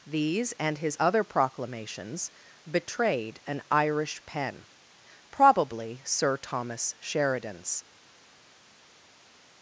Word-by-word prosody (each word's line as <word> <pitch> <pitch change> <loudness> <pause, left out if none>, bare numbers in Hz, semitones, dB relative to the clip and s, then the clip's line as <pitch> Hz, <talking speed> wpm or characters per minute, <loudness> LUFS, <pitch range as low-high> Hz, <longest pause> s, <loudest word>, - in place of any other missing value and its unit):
These 160 +11 -1
and 155 -1 -2
his 155 -2 -2
other 185 +7 +5
proclamations 130 - -3 0.4
betrayed 175 - -1
an 145 -1 -5
Irish 150 +1 +2
pen; - - -6 0.6
probably 130 - +5
Sir 135 -1 +2
Thomas 120 -3 -3
Sheridan's. 120 - -1
145 Hz, 80 wpm, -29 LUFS, 120-160 Hz, 0.6 s, other